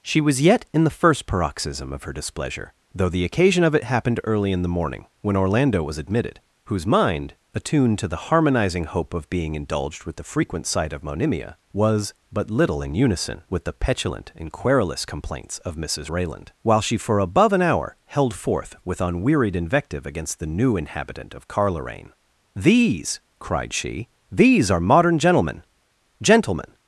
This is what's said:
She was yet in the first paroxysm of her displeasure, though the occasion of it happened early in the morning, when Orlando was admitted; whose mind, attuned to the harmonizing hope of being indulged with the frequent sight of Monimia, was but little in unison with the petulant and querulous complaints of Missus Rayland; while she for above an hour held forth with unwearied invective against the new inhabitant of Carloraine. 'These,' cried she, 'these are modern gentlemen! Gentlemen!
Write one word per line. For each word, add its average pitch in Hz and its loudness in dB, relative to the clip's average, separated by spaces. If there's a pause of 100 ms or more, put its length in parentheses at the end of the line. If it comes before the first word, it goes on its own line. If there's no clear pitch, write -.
She - 0
was 143 0
yet 190 4
in 156 4
the 160 0
first 165 2
paroxysm 73 -4
of 71 -10
her 71 -10
displeasure, 65 -10 (200)
though 92 0
the 90 0
occasion 175 4
of 156 4
it - 2
happened 117 0
early 104 0
in 90 0
the 87 -2
morning, 73 -4 (160)
when 101 0
Orlando 98 2
was 73 -6
admitted; 98 -4 (260)
whose 92 -4
mind, 101 0 (180)
attuned 120 2
to - -4
the 80 -6
harmonizing 117 2
hope 82 -4
of 82 -6
being 82 -2
indulged 76 -6
with 82 -10
the 82 -14
frequent 147 -4
sight 80 -2
of 73 -12
Monimia, 76 -4 (160)
was 107 0 (160)
but 104 -4
little 107 0
in 71 -6
unison 104 0
with 90 -4
the 80 -6
petulant - -4
and 80 -10
querulous 113 0
complaints - -10
of 78 -8
Missus 76 -6
Rayland; 80 -6 (120)
while 110 4
she - -2
for 104 0
above 135 2
an 180 2
hour 113 0
held 135 0
forth - -4
with 90 -4
unwearied 95 0
invective 85 -4
against 78 -8
the 82 -6
new 101 2
inhabitant 64 -8
of 67 -18
Carloraine. 67 -4 (440)
'These,' 165 2 (220)
cried 64 -4
she, 65 -6 (240)
'these 175 4
are 87 4
modern 165 4
gentlemen! 135 2 (580)
Gentlemen! 185 4 (160)